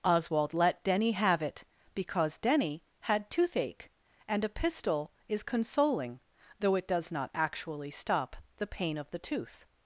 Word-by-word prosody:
Oswald 165 -3 +3
let 175 +1 +4
Denny 200 +4 +4
have 185 -6 +4
it, 150 - -5 0.3
because 170 -5 -1
Denny 225 - +2 0.2
had 210 -1 +1
toothache, 350 +9 0 0.4
and 210 0 0
a 215 - +1
pistol 205 - -1 0.2
is 210 0 -1
consoling 235 - +1 0.4
though 200 -3 +4
it 185 -1 0
does 175 -2 0
not 135 -5 -3
actually 155 -2 -2
stop 145 -2 -1 0.2
the 210 - -2
pain 175 -6 -3
of 145 0 -8
the 175 - -6
tooth. 295 - -6
180 Hz, 150 wpm, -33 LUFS, 155-215 Hz, 0.4 s, let